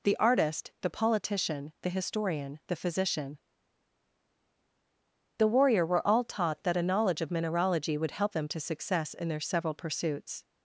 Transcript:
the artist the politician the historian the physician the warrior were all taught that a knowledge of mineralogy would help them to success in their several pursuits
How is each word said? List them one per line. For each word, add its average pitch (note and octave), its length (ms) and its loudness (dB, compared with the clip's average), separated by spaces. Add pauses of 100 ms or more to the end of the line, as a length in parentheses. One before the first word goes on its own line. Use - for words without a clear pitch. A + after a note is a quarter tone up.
the G3+ 140 4
artist G#3 540 2 (100)
the F3+ 80 -2
politician G3 840 -2 (100)
the F3+ 80 0
historian E3+ 760 -2
the E3+ 80 0
physician D#3+ 600 -2 (2000)
the A3 80 4
warrior A3+ 400 4
were F3 180 0
all A#3 200 4
taught E3 400 -2
that F3 120 2
a E3+ 60 2
knowledge F#3 380 2
of D3+ 100 -4
mineralogy E3 680 0
would D3+ 140 0
help G3+ 240 -2
them D3+ 160 -2
to E3 140 -6
success - 520 -4
in E3+ 140 -4
their D3+ 140 -2
several D#3+ 320 -2
pursuits - 720 -4 (180)